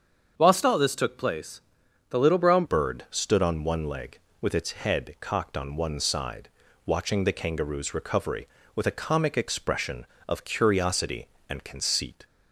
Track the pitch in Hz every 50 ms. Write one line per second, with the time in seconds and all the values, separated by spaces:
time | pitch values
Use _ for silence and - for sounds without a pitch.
0 | _ _ _ _ _ _ _ - 156 180 185 - - 262 233 160 139 135 - -
1 | 135 117 - - - 117 85 78 73 - - - _ _ _ _ _ _ _ _
2 | _ _ - 123 131 151 175 180 170 175 180 185 175 - - 78 71 65 64 62
3 | - _ - - - - 110 95 92 87 85 78 76 80 82 80 78 73 69 65
4 | 60 - - - _ _ _ _ - 101 - 85 - - - - - 107 90 73
5 | 64 - - _ - - 107 95 82 - - 73 69 69 71 78 82 80 73 71
6 | - - - 78 65 60 55 53 - - _ _ _ _ _ _ _ - 82 87
7 | - - 107 101 95 98 92 - - 85 80 78 76 73 73 71 71 - - 80
8 | - - - 101 - - 65 53 - _ _ - - - _ 110 104 113 - -
9 | - - 156 160 160 147 - 123 113 - - - - - - - - - 71 60
10 | 60 _ _ _ - - 85 - _ - - - 117 110 101 92 90 90 92 -
11 | - 69 67 57 - _ _ _ _ - 73 71 - - - 69 - - - -
12 | - 60 - _ - _ _ _ _ _